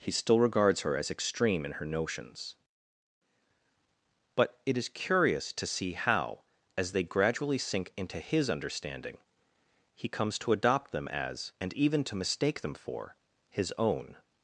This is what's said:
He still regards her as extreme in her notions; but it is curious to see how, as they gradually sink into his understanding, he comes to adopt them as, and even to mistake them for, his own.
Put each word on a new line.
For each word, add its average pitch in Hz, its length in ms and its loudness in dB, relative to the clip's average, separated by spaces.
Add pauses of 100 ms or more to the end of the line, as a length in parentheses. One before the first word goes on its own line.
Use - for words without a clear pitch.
He 95 100 -4
still - 280 4
regards 104 420 4
her 71 160 0
as 73 140 -4
extreme 98 520 0
in 71 100 -6
her 80 120 -8
notions; 78 680 -6 (1800)
but - 320 2
it 131 100 2
is 123 140 -4
curious 143 640 2
to - 140 -4
see 92 240 -4
how, 82 500 0 (340)
as 92 180 0
they 98 100 2
gradually 123 560 2
sink - 360 -4
into 90 240 -6
his 147 300 0
understanding, 69 680 -6 (760)
he - 160 -6
comes 107 300 -2
to - 140 2
adopt 120 380 2
them 71 160 -4
as, 65 520 -6
and 92 140 -4
even 147 320 2
to 107 100 -6
mistake 139 460 -2
them 73 120 -4
for, - 440 -10 (320)
his - 260 -2
own. 85 400 0 (280)